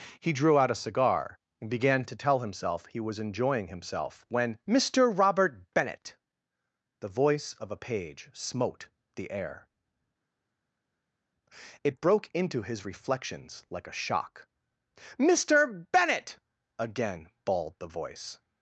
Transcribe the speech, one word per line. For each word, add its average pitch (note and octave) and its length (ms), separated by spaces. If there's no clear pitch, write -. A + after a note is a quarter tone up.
He E3 140
drew D3 240
out C3 140
a A#2 40
cigar G#2+ 640
and A2 100
began C3 360
to B2+ 100
tell C#3 240
himself F#2 480
he A#2+ 120
was A2 200
enjoying A2 480
himself F2 640
when, A#2+ 360
"Mister B3+ 460
Robert F#3 640
Bennett!" - 420
The G#2+ 60
voice C#3+ 520
of G2+ 120
a G#2 60
page F2 560
smote - 560
the F#2+ 140
air. D#2+ 380
It C#3+ 160
broke G#3 340
into D#3+ 300
his G#2+ 220
reflections F#2+ 840
like F2 200
a - 100
shock. - 500
"Mister D4 720
Bennett!" E4+ 480
again G#2 540
bawled E2+ 340
the F2 80
voice. - 500